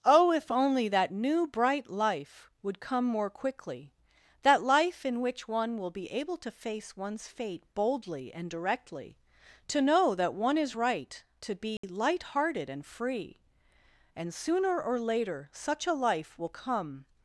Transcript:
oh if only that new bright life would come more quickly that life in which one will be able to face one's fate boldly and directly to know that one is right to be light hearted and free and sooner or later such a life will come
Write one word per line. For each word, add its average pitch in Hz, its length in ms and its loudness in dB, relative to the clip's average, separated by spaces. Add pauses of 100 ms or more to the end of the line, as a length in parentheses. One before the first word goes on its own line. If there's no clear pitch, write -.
oh 330 280 8
if 311 180 0
only 262 380 2
that 185 260 2
new 277 340 0
bright 269 440 0
life 190 600 -2 (140)
would 196 160 -6
come 247 240 -2
more 220 260 0
quickly 147 640 -8 (500)
that 269 220 8
life 302 420 4
in 247 140 -2
which 247 300 -4
one 226 280 -2
will 185 140 -6
be 180 180 -10
able 302 280 -4
to - 120 -10
face 214 460 -10
one's 202 320 -8
fate 202 340 -8 (120)
boldly 202 600 -2
and 170 160 -8
directly 165 680 -4 (500)
to 294 140 2
know 294 340 6
that 175 180 0
one 233 240 0
is 262 200 -2
right 226 480 -4 (160)
to 208 160 -6
be 214 320 -8
light 226 340 -2
hearted 285 480 -2
and 139 160 -10
free 247 520 -6 (760)
and 170 180 -8
sooner 359 480 0
or 247 200 -2
later 226 520 -2
such - 340 -4
a 349 80 0
life 220 440 -2
will 165 140 -6
come 160 540 -6 (200)